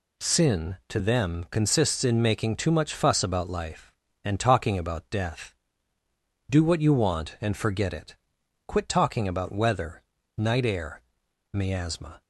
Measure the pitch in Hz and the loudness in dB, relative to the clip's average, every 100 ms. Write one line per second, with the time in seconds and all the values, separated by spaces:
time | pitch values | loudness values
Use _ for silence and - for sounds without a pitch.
0 | _ _ - - 160 92 82 95 _ 113 | _ _ -2 2 4 2 -4 -10 _ -2
1 | 98 123 92 85 87 113 107 - 147 - | 0 2 0 -4 -4 -2 2 2 2 2
2 | 127 117 117 107 113 107 160 160 151 - | 2 2 2 0 -2 -2 0 0 0 0
3 | 147 - 98 90 90 90 80 80 - _ | 0 2 0 -2 -4 -6 -8 -12 -20 _
4 | _ _ 104 98 127 127 113 95 85 80 | _ _ -4 0 4 4 4 -2 -2 -6
5 | _ 104 87 82 - _ _ _ _ _ | _ -4 -4 -8 -18 _ _ _ _ _
6 | _ _ _ _ - 143 160 170 151 139 | _ _ _ _ 2 4 4 4 4 4
7 | 104 80 80 - 104 101 110 98 95 78 | 4 0 -6 -6 -4 -2 -2 -2 -4 -4
8 | - - _ _ _ _ - 208 202 185 | -14 -20 _ _ _ _ -4 -4 0 2
9 | 156 - 98 90 90 101 113 98 78 - | 2 0 -2 -2 -4 0 0 0 -6 -10
10 | _ _ _ - 110 123 120 95 76 - | _ _ _ -4 0 0 0 -2 -6 -14
11 | _ _ _ _ _ 101 95 92 87 - | _ _ _ _ _ -4 -2 -2 -4 -8
12 | 76 - | -12 -18